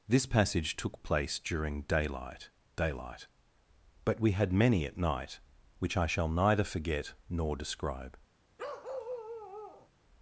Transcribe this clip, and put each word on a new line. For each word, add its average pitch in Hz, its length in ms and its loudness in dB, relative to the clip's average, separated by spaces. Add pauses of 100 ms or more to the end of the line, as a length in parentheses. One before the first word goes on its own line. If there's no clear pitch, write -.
This 123 180 6
passage 92 500 2
took - 280 -6
place 76 360 0
during 76 440 -2
daylight 69 680 -2 (260)
daylight. 64 520 -4 (760)
But 110 140 2
we 110 120 4
had 95 200 2
many 98 340 6
at - 120 -8
night, 69 420 -2 (380)
which - 180 -2
I 87 120 4
shall 82 200 0
neither 98 360 4
forget 78 500 -4 (160)
nor 80 260 -2
describe. 67 640 -6 (2000)